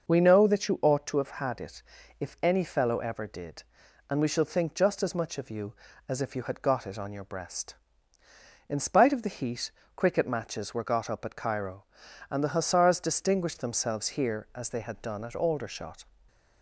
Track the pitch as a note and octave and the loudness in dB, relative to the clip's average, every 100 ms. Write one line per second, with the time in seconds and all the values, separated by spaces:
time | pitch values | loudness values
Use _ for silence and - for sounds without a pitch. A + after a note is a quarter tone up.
0 | - E3+ F3+ F#3+ G#3+ G3+ - G3 D3+ C#3+ | 4 6 8 8 8 4 0 2 4 4
1 | - C#3+ C3+ - C3+ A#2 D#2 - - - | 2 -2 -2 -4 -4 -4 -10 -14 -20 -20
2 | - _ C#3+ - E3+ F#3+ F3 - B2 A#2 | -20 _ -8 0 2 2 0 0 2 0
3 | A#2 A2+ G#2+ F2+ E2+ - - _ - _ | -2 -6 -8 -10 -12 -14 -20 _ -20 _
4 | _ C#3+ D3+ - D3+ F3+ E3 - G3 - | _ 0 2 2 0 0 -2 2 0 2
5 | F#3 F3 D#3+ - B2+ A2 G2+ - - - | -4 -2 -4 -6 -8 -8 -8 -12 -20 -20
6 | - C3 C3+ C3 A#2+ - C#3+ B2+ - G#2+ | -8 -4 -4 -4 -6 -2 0 0 -2 -8
7 | G2+ G2+ G2 F#2+ F2 - - - _ _ | -8 -10 -10 -10 -8 -10 -12 -16 _ _
8 | _ _ _ - - - _ C#3+ - F3+ | _ _ _ -20 -20 -20 _ -6 2 6
9 | C4 C4 G#3+ - B2 B2 - _ _ - | 6 4 -6 -6 -6 -6 -10 _ _ 0
10 | F#3 E3 B2+ A#2+ G#2 - G2+ A#2+ A2 A#2 | 2 2 0 -4 -6 -8 -6 -6 0 -2
11 | G#2 A2 G#2+ - A#2 G#2+ G2 F#2+ _ _ | -2 -6 -8 -6 -4 -2 -4 -10 _ _
12 | - - - C#3 C#3+ E3 D#3+ F3+ F3 E3+ | -20 -20 -6 -2 0 -2 2 6 6 4
13 | - - - G3 E3+ - A#2+ - A#2 A2 | -2 -2 0 0 -2 -4 -4 -2 -2 -4
14 | - - B2 G#2+ - - A#2 A#2+ A2 G#2+ | -4 -2 -2 -2 -8 -12 -8 -6 -8 -10
15 | A#2 G#2 A#2 - E3+ D3+ A2+ - E2 - | -8 -8 -8 -2 -2 -2 -6 -10 -12 -14
16 | - _ _ _ _ _ | -20 _ _ _ _ _